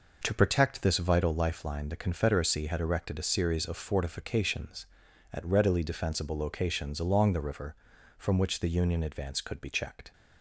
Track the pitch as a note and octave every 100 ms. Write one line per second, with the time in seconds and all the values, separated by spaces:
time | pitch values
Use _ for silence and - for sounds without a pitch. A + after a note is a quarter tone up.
0 | - - - G#2+ G2+ - C3+ - G2 -
1 | F2 F2 F2 D#2 E2 D#2+ D2 D2 D2 D#2+
2 | - E2 A2+ G2 D#2+ D#2 D#2 E2 E2 E2
3 | - D2+ - - E2+ D#2+ E2+ E2+ - G2
4 | F2 - - A2+ G2 - D2+ - - -
5 | - _ - - E2 G2 G#2 F2 D#2 D#2
6 | E2 D#2+ D2 D2+ D2+ - F2+ - C#2+ D2
7 | F2 G2 G#2 E2+ C#2+ - D2 - - -
8 | - - - F#2 F#2+ - F2 F2 F2 E2+
9 | D#2 - C#2 C2+ - - C#2 - C2+ -
10 | - _ _ -